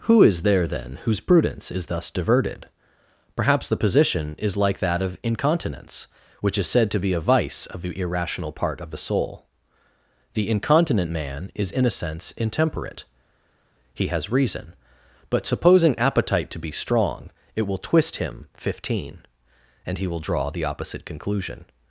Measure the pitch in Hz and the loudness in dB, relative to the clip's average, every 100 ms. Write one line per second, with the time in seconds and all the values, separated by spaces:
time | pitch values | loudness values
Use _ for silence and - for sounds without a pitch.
0 | - 226 135 87 98 95 82 69 62 67 | 6 8 8 6 2 2 2 -4 -6 -6
1 | - 107 - 175 82 - - 90 85 85 | -2 -2 4 4 4 -4 -6 -6 -4 -4
2 | - - 85 127 82 50 - _ _ _ | -4 -4 2 2 2 -6 -16 _ _ _
3 | _ _ _ - 110 143 - 104 107 117 | _ _ _ -2 0 0 0 0 2 4
4 | 151 85 76 76 104 95 98 95 90 87 | 2 0 -4 -4 -4 0 0 0 -2 0
5 | 92 90 113 113 143 165 90 69 50 - | -2 -4 -4 -2 0 0 -4 -8 -10 -10
6 | - _ _ _ 101 101 92 123 110 101 | -10 _ _ _ -2 0 2 2 2 0
7 | 95 87 85 127 73 - - 87 87 90 | 0 0 2 2 2 -6 -8 -6 -6 -4
8 | 90 87 87 - 82 - 82 71 80 85 | -4 -2 -4 -6 -8 -4 -4 -4 -8 -10
9 | - 101 80 - _ _ _ _ _ _ | -2 -2 -2 -8 _ _ _ _ _ _
10 | _ _ _ - 104 107 - 156 165 113 | _ _ _ -4 0 -2 4 4 4 2
11 | 85 80 71 71 92 - 95 131 127 - | 0 -4 -4 -8 -8 -4 -2 0 0 0
12 | 80 78 - - 113 - 160 - 60 - | -6 -6 -8 -4 -4 0 -2 -2 -8 -12
13 | - _ _ _ _ _ _ _ _ - | -20 _ _ _ _ _ _ _ _ -4
14 | 78 85 90 127 131 - 82 - _ _ | -2 0 0 0 0 -2 -8 -18 _ _
15 | _ _ _ 110 - 117 175 185 160 117 | _ _ _ -2 0 4 6 8 6 4
16 | 123 - - 92 78 82 82 - - 120 | 2 2 2 0 0 -6 -6 -6 0 2
17 | 92 57 65 _ _ - 101 95 - 165 | 2 -2 -12 _ _ -4 -2 -4 4 4
18 | 147 - 76 57 71 - - - - 113 | 4 -2 -4 -6 -18 -6 -6 -6 -4 -4
19 | 69 - - _ _ _ _ _ - 90 | -6 -12 -20 _ _ _ _ _ -8 -4
20 | 92 85 80 80 69 82 73 71 - - | -2 -4 -2 0 -2 -2 -4 -4 -8 -8
21 | - 78 - 101 92 60 - _ _ | -10 -6 -2 -2 -4 -10 -16 _ _